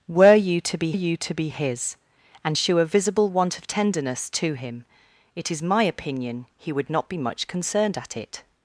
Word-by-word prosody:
Were 190 +4 +10
you 180 -5 +2
to 185 - -2
be 165 -2 -2
you 170 -3 -1
to 180 - -4
be 160 -1 -3
his, 130 -4 -3 0.5
and 155 -1 0
shew 175 +3 +3
a 165 - +5
visible 205 +4 +2
want 185 -1 +1
of - - -18
tenderness 160 -12 -1
to 165 -3 -1
him, 120 -3 -11 0.5
it 170 0 -4
is 165 -2 -5
my 200 +6 +3
opinion, 130 - -5
he 160 - -8
would 140 -1 -3
not 155 0 -2
be 185 -2 -7
much 120 -5 -4
concerned 195 +3 -1
at - - -10
it. - - -10
170 Hz, 200 wpm, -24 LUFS, 145-185 Hz, 0.5 s, Were